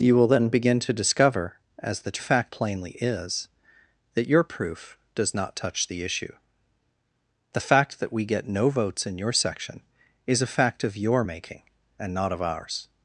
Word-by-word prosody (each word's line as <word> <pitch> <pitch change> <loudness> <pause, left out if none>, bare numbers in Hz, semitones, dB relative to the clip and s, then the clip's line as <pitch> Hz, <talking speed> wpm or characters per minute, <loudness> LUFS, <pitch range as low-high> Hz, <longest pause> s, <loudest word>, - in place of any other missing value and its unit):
You 125 0 +7
will 120 -1 +7
then 120 -3 +5
begin 120 0 +4
to 125 +1 -1
discover, 105 -4 +3 0.2
as - - -5
the - - -6
fact - - +1
plainly 95 -5 -5
is, 100 -7 -2 0.7
that 115 +1 0
your 160 +4 +6
proof, 170 - -9 0.2
does - - 0
not - - -4
touch - - -2
the 90 -1 -7
issue. 90 - -4 1.2
The - - -2
fact 140 +1 +4
that - - -4
we 110 -1 -1
get 105 0 -3
no 105 +8 +2
votes 110 -9 -1
in 95 -3 -7
your 115 +5 -2
section - - 0 0.4
is 130 0 +3
a 130 - +1
fact 120 -2 +1
of 105 - -2
your 115 +4 +2
making, 85 -7 -8 0.4
and 90 -3 -7
not 95 0 -1
of 90 - -6
ours. 80 -2 -5
115 Hz, 180 wpm, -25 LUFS, 95-125 Hz, 1.2 s, You